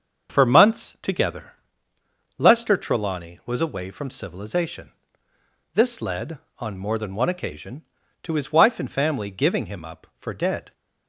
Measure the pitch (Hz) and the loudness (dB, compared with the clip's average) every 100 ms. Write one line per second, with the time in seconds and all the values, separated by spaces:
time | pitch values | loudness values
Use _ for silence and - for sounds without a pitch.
0 | _ _ _ - 127 135 214 220 - - | _ _ _ 2 6 8 8 4 -10 -8
1 | - 180 92 80 - _ _ _ _ _ | -6 -2 -2 -2 -16 _ _ _ _ _
2 | _ _ _ - 147 233 - 196 - 120 | _ _ _ 2 4 4 2 -2 0 -2
3 | 104 90 85 87 - 123 160 101 92 - | 0 -4 -8 -14 -6 -2 -2 -4 -8 -8
4 | 139 - 92 90 104 175 170 - 80 _ | -8 -8 -10 -10 -4 -2 -4 -8 -16 _
5 | _ _ _ _ _ _ _ - 247 - | _ _ _ _ _ _ _ 2 2 0
6 | 104 90 131 156 _ _ 117 95 98 110 | -4 -4 -6 -10 _ _ -8 -6 -4 -4
7 | 104 98 139 185 95 76 95 143 _ _ | -4 -2 -2 0 -6 -8 -12 -14 _ _
8 | _ _ - 156 131 156 220 - 135 - | _ _ -4 -4 2 4 4 4 -4 0
9 | 151 135 104 95 151 196 92 95 80 80 | 0 -2 -6 0 0 0 -6 -8 -10 -14
10 | - _ - 98 180 143 - _ _ _ | -20 _ -10 -4 -2 -4 -8 _ _ _